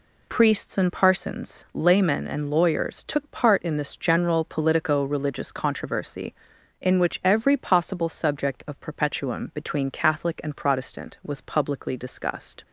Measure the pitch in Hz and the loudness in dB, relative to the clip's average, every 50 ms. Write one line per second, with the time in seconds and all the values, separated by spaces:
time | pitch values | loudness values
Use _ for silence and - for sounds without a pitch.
0 | _ _ _ _ _ _ - - 233 220 214 - - - - - 180 180 - - | _ _ _ _ _ _ 2 4 6 6 6 2 -2 -6 -2 0 0 0 2 4
1 | - 185 185 - - - - - - - - - - _ - - 156 175 185 202 | 4 4 4 4 -4 -6 -6 -6 -8 -8 -10 -12 -20 _ -6 2 4 4 6 6
2 | 196 165 143 143 147 131 - 151 147 143 147 156 175 170 151 - - - - - | 4 2 0 -2 -4 -6 -4 -4 -4 0 2 2 2 2 2 0 -4 -6 -6 -10
3 | - - - 294 _ _ - - - 233 202 - - 170 151 147 147 - - _ | -12 -4 -4 -4 _ _ -6 2 4 4 4 4 2 -2 -2 -2 -4 -4 -8 _
4 | - - 165 170 175 170 165 165 160 _ - - 151 160 156 165 - - 147 143 | 0 2 2 2 2 2 2 0 0 _ -2 0 2 2 2 2 2 2 0 0
5 | 139 139 147 139 139 143 131 - - - - - - 147 139 - - 143 127 107 | 2 0 -2 0 -2 -2 -2 -4 -10 -8 -8 -4 -2 -2 -2 -2 -4 -4 -4 -4
6 | - - - 92 - - _ _ - _ _ _ _ _ _ _ - 185 185 180 | -4 -6 -10 -8 -8 -8 _ _ -20 _ _ _ _ _ _ _ 0 2 4 4
7 | 180 170 - - - 185 202 226 - 277 285 262 - - - 175 - - 196 170 | 4 2 0 0 2 2 2 4 4 2 2 2 2 2 2 2 4 0 -4 -2
8 | 170 165 - - - 156 147 - - 139 - _ - - 143 _ - - - - | -2 -4 -2 0 -2 -2 0 0 -2 -4 -4 _ -10 -12 -12 _ -10 -10 -2 -2
9 | 151 147 - - 147 131 110 82 113 143 _ - - - - 147 135 135 - - | -2 -2 0 -2 -2 -2 -2 -4 -4 -6 _ -8 -8 -4 -2 -2 -2 -2 -2 0
10 | - 160 156 - - 170 160 - - 151 143 - - 143 135 131 123 - - - | 0 0 0 2 -4 -4 -4 -4 -6 -8 -8 -2 0 0 0 0 -2 -6 -10 -10
11 | 73 - - _ - - 143 - _ - - 156 143 147 143 - - 143 131 127 | -10 -12 -14 _ -8 -8 -8 -8 _ -2 0 0 0 0 -4 -4 -4 -6 -6 -6
12 | - 123 - - - 69 57 - - - - - - _ | -8 -10 -10 -6 -6 -6 -6 -6 -12 -12 -14 -14 -16 _